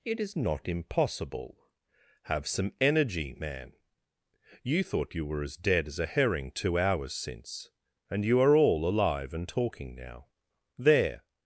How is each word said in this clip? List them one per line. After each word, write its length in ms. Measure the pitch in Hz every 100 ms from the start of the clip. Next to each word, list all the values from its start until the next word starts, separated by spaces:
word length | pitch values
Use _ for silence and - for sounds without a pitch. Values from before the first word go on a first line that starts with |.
"It 160 | - 226
is 160 | 202
not 320 | 165 101 73 -
impossible: 880 | 87 - - 143 - 71 65 60 - _ _ _ _ _ _
have 240 | - 78 -
some 260 | - 95 _
energy, 520 | 135 156 135 87 71
man. 400 | 58 78 67 67 _ _ _ _ _ _ _ _ -
You 200 | 123 170
thought 320 | 185 90 71
you 100 | 82
were 180 | 73 76
as 140 | 71 -
dead 300 | 98 90 76
as 120 | 78
a 60 |
herring 460 | 80 - 131 82 67
two 260 | - 95 85
hours 360 | 95 87 67
since, 560 | - - 57 - - - _ _ _ _
and 160 | 101
you 140 | 104 123
are 160 | 135
all 320 | 151 139 80 82
alive 460 | 107 95 71 67
and 140 | 82 87
talking 480 | - 120 - 67
now. 320 | 62 64 60 - _ _ _ _ -
There! 460 | 131 147 85 57 _ _